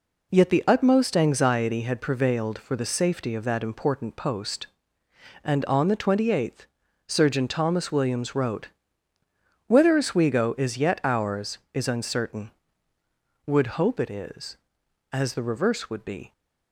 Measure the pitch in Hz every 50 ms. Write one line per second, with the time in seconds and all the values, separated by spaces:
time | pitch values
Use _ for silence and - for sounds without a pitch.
0 | _ _ _ _ _ _ - 185 180 180 185 165 - - 240 254 269 254 262 262
1 | 254 - - 175 160 151 139 123 139 127 123 117 117 113 113 117 117 123 127 113
2 | - - 135 120 135 127 123 117 110 110 107 - - - 135 117 117 - - -
3 | 180 175 170 - - 127 113 110 107 123 117 113 117 110 110 - - 151 135 -
4 | 123 110 - - - 151 120 98 101 - - - - _ _ _ _ _ _ _
5 | _ _ _ _ - - - - _ - 147 143 - - 139 139 147 185 214 -
6 | - 196 190 208 220 226 208 151 117 - _ - - _ _ _ _ _ _ _
7 | _ - - - 156 147 123 135 127 123 - 165 156 165 175 180 - - 151 147
8 | 135 127 127 120 120 - - 135 131 120 104 98 - - _ _ _ _ _ _
9 | _ _ _ _ _ _ _ _ _ _ _ _ _ _ 214 269 320 339 320 302
10 | 262 - - 180 165 147 123 123 113 117 117 - 135 127 113 123 143 170 - -
11 | - 139 123 113 107 101 101 101 104 - - - _ _ - 135 120 - 120 117
12 | 113 - - 123 117 - - 107 104 107 _ _ _ _ _ _ _ _ _ _
13 | _ _ _ _ _ _ _ _ _ - 143 147 135 117 - - 165 233 254 -
14 | 123 - 104 101 90 - - - - - - _ _ _ _ _ _ _ _ _
15 | _ _ - 131 135 123 - 135 117 120 113 117 170 233 233 - - - 113 107
16 | _ - 101 85 - - _ _ _ _ _ _ _ _